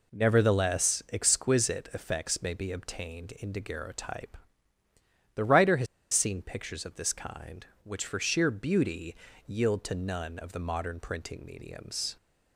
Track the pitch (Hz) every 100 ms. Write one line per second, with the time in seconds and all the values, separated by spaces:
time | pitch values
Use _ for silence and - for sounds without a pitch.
0 | _ 101 110 113 110 98 92 90 - -
1 | - 120 - - - 131 107 82 - -
2 | - 82 - - 90 87 95 92 - -
3 | 85 82 90 - 101 98 - 80 - -
4 | - - - - - _ _ _ _ _
5 | _ _ _ - 107 147 190 156 123 _
6 | _ - 110 92 - - - 92 92 -
7 | 82 - - - 78 87 - _ 104 101
8 | - 98 - - 165 101 143 196 104 82
9 | 82 - - - - 104 117 104 - 92
10 | 95 90 82 85 87 95 85 82 85 85
11 | - 85 - - 82 87 50 50 - -
12 | - - _ _ _